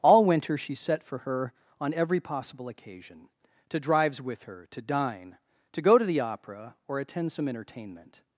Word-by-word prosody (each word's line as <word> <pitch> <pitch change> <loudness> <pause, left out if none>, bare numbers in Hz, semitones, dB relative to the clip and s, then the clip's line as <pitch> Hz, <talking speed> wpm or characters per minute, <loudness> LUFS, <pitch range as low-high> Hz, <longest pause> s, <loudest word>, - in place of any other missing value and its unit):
All 220 0 +10
winter 160 -4 +2
she 140 +1 -7
set 155 +3 -2
for 135 - -9
her 130 -1 -4 0.3
on 145 0 -2
every 165 +3 +1
possible 135 -4 -8
occasion, 95 -5 -18 0.4
to 160 - -2
drives 155 -2 +2
with 125 -3 -8
her, 90 -2 -16
to - - -11
dine, 115 -8 -3 0.3
to 165 - -6
go 205 +8 +9
to 240 - +1
the 170 -6 +1
opera, 110 0 -7
or 140 -1 -4
attend 165 +4 -5
some 155 -2 -3
entertainment. 110 -7 -12
140 Hz, 180 wpm, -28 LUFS, 115-160 Hz, 0.4 s, All